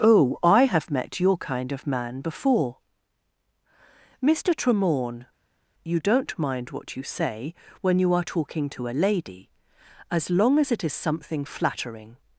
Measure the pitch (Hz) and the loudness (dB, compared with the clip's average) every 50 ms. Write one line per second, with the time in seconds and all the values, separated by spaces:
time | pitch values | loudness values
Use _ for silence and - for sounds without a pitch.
0 | 208 226 226 196 143 123 143 - - 170 190 233 269 254 202 160 - - 147 127 | 8 8 8 6 6 4 2 2 4 6 6 6 6 4 2 0 0 0 -2 -2
1 | - - - - 175 190 190 175 - - 135 123 127 127 143 131 - 147 135 123 | -2 -4 -4 0 2 2 2 0 -2 -4 -4 -4 -4 -4 -6 -6 -4 -4 -2 -2
2 | 120 120 123 131 139 165 - - - 269 262 202 143 123 120 _ _ _ _ _ | -4 -6 -8 -6 -6 -6 -8 -2 0 2 2 2 2 -2 -4 _ _ _ _ _
3 | _ _ _ _ _ _ _ _ _ _ _ _ _ _ _ _ - _ _ _ | _ _ _ _ _ _ _ _ _ _ _ _ _ _ _ _ -20 _ _ _
4 | _ _ _ _ 254 277 320 - - - 330 - - 254 226 202 196 180 151 135 | _ _ _ _ 2 2 2 2 2 0 0 2 2 2 2 2 2 2 2 0
5 | 123 120 120 120 123 _ _ _ _ _ _ _ _ _ _ _ _ 165 170 165 | -2 -4 -6 -10 -16 _ _ _ _ _ _ _ _ _ _ _ _ -2 -2 0
6 | - 196 220 269 254 - - - 156 139 131 127 123 - - 127 - - - 131 | 2 2 2 2 0 -2 -4 -4 -2 -2 -2 -4 -6 -8 -10 -12 -12 -10 -10 -10
7 | - - - - 170 131 107 110 120 156 - _ - - - _ - 185 180 180 | -10 -10 -4 -4 -4 -4 -4 -6 -8 -10 -10 _ -20 -20 -16 _ 0 0 2 4
8 | 185 180 175 175 170 - - 175 151 - - 165 143 139 - - 123 120 120 143 | 2 2 2 0 -2 -2 -4 -4 -4 -2 -4 -4 -4 -4 -6 -6 -6 -6 -2 -2
9 | 180 202 214 185 - - 92 92 95 _ _ _ _ _ _ _ _ - - - | 0 0 0 -2 -4 -8 -16 -16 -20 _ _ _ _ _ _ _ _ -20 -20 -20
10 | - _ - 170 - - 175 180 208 247 285 302 294 - 240 - - 151 - - | -10 _ -4 -4 -2 0 2 2 4 4 4 2 2 2 0 -2 -2 -6 -6 -4
11 | - 170 151 165 - - 165 147 139 - - - 170 143 - - - 123 113 110 | -4 -4 -4 -4 -6 -6 -6 -6 -6 -8 -6 -2 -2 -2 -2 -4 -10 -10 -10 -12
12 | 107 110 120 _ _ _ _ | -16 -18 -20 _ _ _ _